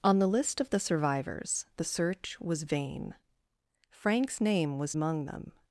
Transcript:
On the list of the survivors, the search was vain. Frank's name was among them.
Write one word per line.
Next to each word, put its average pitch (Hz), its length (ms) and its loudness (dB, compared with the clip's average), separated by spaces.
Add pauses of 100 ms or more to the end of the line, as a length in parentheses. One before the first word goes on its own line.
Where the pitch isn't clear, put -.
On 196 140 6
the 190 80 6
list 220 340 0
of 269 120 0
the 202 80 2
survivors, - 880 -2 (100)
the 202 60 -4
search - 560 -4
was 165 240 -4
vain. 147 500 -4 (800)
Frank's 240 500 0
name 170 380 2
was 147 180 -2
among 156 340 0
them. - 280 -8 (180)